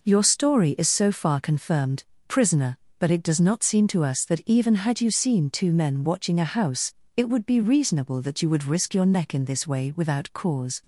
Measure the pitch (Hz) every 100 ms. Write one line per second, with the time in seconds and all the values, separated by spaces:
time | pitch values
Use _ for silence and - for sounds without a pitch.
0 | - 202 202 - 285 277 160 143 165 -
1 | 202 196 165 143 - 151 - 156 135 135
2 | - - _ 277 214 151 131 127 - _
3 | - 170 170 160 180 233 - 214 208 190
4 | 143 131 - 165 - 233 226 208 208 233
5 | 233 - 262 220 143 - 185 165 151 139
6 | 143 185 - 170 156 220 170 127 - -
7 | _ - 240 247 208 247 208 285 269 156
8 | 127 127 135 147 165 156 139 170 - 196
9 | 185 190 156 139 131 131 - 135 135 156
10 | 160 143 - - 185 139 127 -